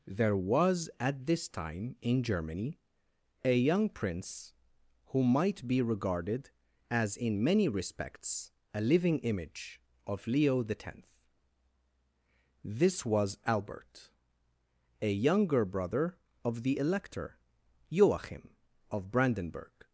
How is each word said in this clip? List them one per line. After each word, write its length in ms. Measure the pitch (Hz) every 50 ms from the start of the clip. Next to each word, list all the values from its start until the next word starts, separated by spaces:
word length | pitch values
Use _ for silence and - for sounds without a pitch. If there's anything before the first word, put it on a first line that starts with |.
| _
There 280 | - 95 101 113 107 104
was 540 | 95 90 95 113 147 175 185 185 175 160 - - _
at 280 | 120 131 143 135 127
this 200 | 151 170 170 -
time 480 | - - - 82 78 78 90 110 123 - _
in 220 | - 117 123 131 120
Germany 560 | 117 101 85 80 78 80 90 110 143 170 _ _ _ _ _ _ _ _ _ _ _ _ _ -
a 100 | 131 127
young 340 | 123 123 143 170 202 220 202
prince 640 | - - - 95 82 90 - - - - - - _ _ _ _ _ _ _ _ _ _ _
who 160 | - - 131 127
might 440 | 123 123 139 175 202 190 - 120
be 140 | 120 127 131
regarded 680 | 123 113 113 98 107 98 90 87 85 95 110 131 - - _ _ _ _ _ _ _ _
as 260 | 123 117 113 104 -
in 280 | - 120 117 107 101 110
many 240 | 151 196 214 208
respects 840 | 151 101 95 87 - - - 67 67 - - - - - - - - _ _ _ _ -
a 80 | 107
living 380 | 107 117 156 180 170 175 160 131
image 600 | - 117 107 92 82 73 _ - - - - _ _ _ _ _ _
of 180 | - 101 95 -
Leo 400 | 113 120 147 151 139 131 127 117
X. 220 | 104 104 - - - - - - _ _ _ _ _ _ _ _ _ _ _ _ _ _ _ _ _ _ _ _ _ _ _ _ _ _ _ _ _ _ _ -
This 420 | 101 104 117 165 190 185 - -
was 320 | 117 107 104 104 98 98 _ _
Albert, 640 | 117 113 104 101 - - - - _ _ - - - _ _ _ _ _ _ _ _ _ _ _ _ _ _ _ _ _ _
a 100 | 110 107
younger 540 | 101 101 113 143 180 208 214 165 143 123 107
brother 520 | 92 95 95 90 87 107 131 160 175 - _ _ _ _ _ _
of 180 | 120 117 117 117
the 140 | 131 139
elector, 600 | - 139 156 190 202 - - - 95 76 - - _ _ _ _ _ _ _ _ _ _ _
Joachim 680 | 156 180 208 160 98 - - - - - - - _ _ _ _ _ _ _ _
of 200 | - 104 95 98
Brandenburg. 720 | 107 123 131 127 113 101 87 82 - - - - _ _ - _